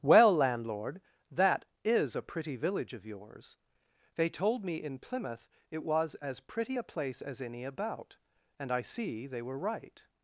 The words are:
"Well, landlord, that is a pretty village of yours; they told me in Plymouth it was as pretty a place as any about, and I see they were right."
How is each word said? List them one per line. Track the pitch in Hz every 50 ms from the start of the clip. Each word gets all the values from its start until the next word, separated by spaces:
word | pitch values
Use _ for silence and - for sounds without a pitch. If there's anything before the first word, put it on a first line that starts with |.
"Well, | - 139 165 214 240 214 185
landlord, | 156 139 127 123 117 113 113 110 104 107 123 156 185 _ _ _ _ _ _
that | 135 131 185 185 147 - - _ _ _ _
is | 214 240 214 160 120 -
a | 131
pretty | - - - 170 151 156 135
village | 113 131 180 202 175 127 98 -
of | 107 90
yours; | 110 104 95 101 107 117 113 110 - - _ _ _ _ _ _ _ _ _ _ _ _
they | - 165 165
told | - - 180 208 240 240 196
me | 185 165 156
in | - 147 135 131
Plymouth | - - 247 254 202 123 117 - - _ _ _ _ _
it | - 160 -
was | 160 156 160 160 156 -
as | - 147 143 131 -
pretty | _ - - 226 233 254 262
a | 247 220
place | - - 170 143 135 127 -
as | - - 127 110
any | 131 120 120 120 123
about, | 135 135 - 202 226 165 - - _ - _ _ _ _ _ _ _ _
and | _ 143 123
I | 127 123
see | 123 - - - 233 180 117 110 127
they | 139 131 120
were | 117 127 131
right." | 135 165 208 226 147 - - _ - _ _ _ _